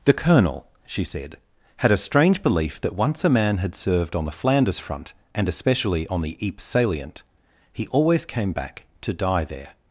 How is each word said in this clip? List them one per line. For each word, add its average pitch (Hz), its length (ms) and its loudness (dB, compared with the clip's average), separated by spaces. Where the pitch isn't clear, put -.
The 143 80 6
Colonel, 104 520 2
she - 160 -4
said, 76 340 -10
had 110 140 2
a 104 60 6
strange 170 440 4
belief 80 400 0
that 95 140 -4
once 110 320 -2
a - 40 4
man 107 280 4
had 90 180 -4
served 87 400 0
on 80 100 -2
the 73 120 -6
Flanders 131 420 2
Front, - 340 -10
and 101 140 0
especially 92 580 0
on 90 160 -2
the 80 180 -4
Ypres - 260 -6
salient, 87 580 -2
he - 140 -6
always 156 400 2
came 98 260 -4
back - 320 -8
to 98 140 -4
die 92 300 0
there. 69 320 -14